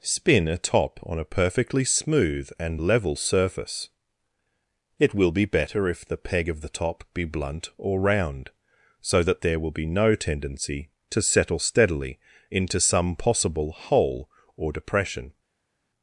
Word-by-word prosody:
Spin 80 - +4
a 80 +2 -1
top - - 0
on 80 - -6
a 80 - -6
perfectly 120 +8 0
smooth 85 - +2
and 80 -1 -5
level 85 -3 +2
surface. 95 +6 -1 1.1
It - - +4
will 95 -4 +3
be 100 +1 +3
better 100 -1 0
if 85 - -6
the - - -5
peg 85 -2 -2
of 80 -3 -5
the 75 - -11
top 85 0 -5
be 90 - -3
blunt 75 +1 -7
or 95 -1 -2
round, 95 -10 0 0.5
so - - +3
that - - 0
there 80 -2 +1
will 80 -1 -5
be 80 0 -5
no 105 +6 +4
tendency 70 -4 -5 0.2
to - - 0
settle - - +3
steadily 65 -3 +2 0.3
into 95 0 0
some 90 -1 +4
possible 80 -10 0
hole - - 0 0.3
or 80 - -4
depression. 75 -2 -3
85 Hz, 150 wpm, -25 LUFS, 75-95 Hz, 1.1 s, Spin